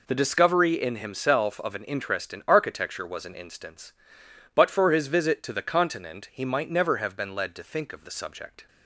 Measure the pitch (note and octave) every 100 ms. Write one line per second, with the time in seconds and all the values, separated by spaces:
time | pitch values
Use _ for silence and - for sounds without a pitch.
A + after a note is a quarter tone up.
0 | - C3 C#3 - F3 F3 E3+ E3 B2+ A2+
1 | G#2+ F#2+ D3+ C3 G#2+ - G#2+ G2 - C#3+
2 | - F#2+ - G2 - G3 A2+ - F#2 -
3 | F2 F2 F2 F2 F2 - D#2+ - - _
4 | _ - - - - - F3 - F#3 D#3
5 | C#3 E3+ D#3 D3+ - G2+ - E3+ F3 G#2+
6 | E2+ F2 - - B2+ C3 D#3+ E3+ E3+ A#2
7 | G#2+ G2 G2 G2 F#2+ E2+ - D#3 D3+ -
8 | E2+ - D#2 - - - - _